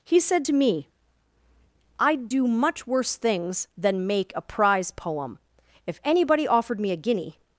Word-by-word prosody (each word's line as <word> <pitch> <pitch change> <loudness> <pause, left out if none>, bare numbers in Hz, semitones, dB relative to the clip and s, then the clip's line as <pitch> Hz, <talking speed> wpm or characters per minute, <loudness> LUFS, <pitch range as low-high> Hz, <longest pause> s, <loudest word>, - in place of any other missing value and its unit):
He 345 +1 +5
said 350 -4 +1
to 300 - -1
me: 230 - +2 1.1
"I'd 285 -6 +2
do 260 +1 +1
much 290 +8 0
worse 255 -1 0
things 185 -5 -2
than 190 0 0
make 195 -2 -1
a - - -6
prize 200 -4 +2
poem, 145 - -8 0.5
if 175 - -8
anybody 310 -2 +3
offered 235 -2 +1
me 200 -2 -1
a 180 - -2
guinea. 165 -4 -3
230 Hz, 160 wpm, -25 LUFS, 185-275 Hz, 1.1 s, He